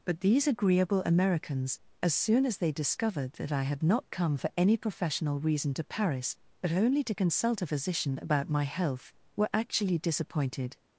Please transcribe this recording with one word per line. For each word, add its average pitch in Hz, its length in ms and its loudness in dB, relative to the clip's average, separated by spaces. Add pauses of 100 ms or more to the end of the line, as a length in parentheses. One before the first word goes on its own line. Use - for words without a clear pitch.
But 170 180 -2
these 233 260 4
agreeable 190 560 2
Americans, 170 760 0 (220)
as 175 120 0
soon 247 320 2
as 240 120 -2
they 165 140 0
discovered 147 640 -4
that 147 180 -6
I 139 120 0
had 139 200 -2
not 196 260 2
come 160 260 0
for 139 220 -4
any 190 180 4
professional 156 640 -2
reason 147 360 0
to 160 80 -4
Paris, 147 540 -4 (240)
but 156 100 -2
only 240 320 2
to 226 120 -4
consult 202 460 0
a 160 60 -2
physician 143 560 -2
about 151 260 -2
my 147 160 0
health, 139 480 -4 (240)
were 208 160 0
actually 202 460 -2
disappointed. 143 800 -4 (200)